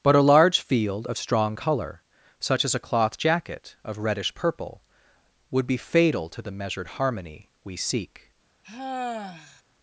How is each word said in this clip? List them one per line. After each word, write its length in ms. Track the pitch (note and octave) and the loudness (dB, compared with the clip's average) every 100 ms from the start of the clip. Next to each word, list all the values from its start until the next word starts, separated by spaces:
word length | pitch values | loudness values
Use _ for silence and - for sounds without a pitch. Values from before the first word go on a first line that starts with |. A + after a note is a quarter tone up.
But 120 | C#3 | 6
a 120 | C#3+ C#3+ | 6 8
large 340 | D3 F3+ - | 8 6 2
field 440 | - B2+ G#2 G2+ | 0 0 0 -4
of 140 | A#2+ A#2 | -6 -8
strong 400 | - A#2 G#2+ | -2 0 0
color, 480 | G#2+ D#3 C#3 D#2 D#2+ _ _ _ _ | -2 -2 -2 -4 -10 _ _ _ _
such 280 | - C3 C3 | -4 -2 0
as 100 | B2 | -2
a 80 | |
cloth 340 | - A#2+ A2 - | 0 2 2 2
jacket 600 | D#3 E3+ - - - - | 0 0 -2 -14 -14 -14
of 160 | G#2+ G#2+ | -10 -4
reddish 340 | G#2+ G2+ F#2 | -2 -2 -4
purple, 500 | - E3+ - - - _ _ _ _ _ _ _ | -2 -2 -2 -12 -12 _ _ _ _ _ _ _
would 180 | C3 B2+ | -2 0
be 100 | B2+ | -4
fatal 500 | - E3+ E3+ A#2 D#2+ | 2 4 4 2 -6
to 120 | - | -10
the 100 | G#2 | -10
measured 480 | G2 G2 - F2 - | -8 -8 -8 -10 -2
harmony 500 | C3+ A2 F2 D2+ - _ | -2 -2 -10 -16 -20 _
we 140 | G3 F#3 | -12 -8
seek. 560 | - B2 F2+ - _ _ _ _ - A3+ C4 C4 B3 A3+ G3 E3 D3+ - _ _ | -4 -4 -4 -14 _ _ _ _ -20 -12 -10 -8 -6 -8 -12 -16 -20 -20 _ _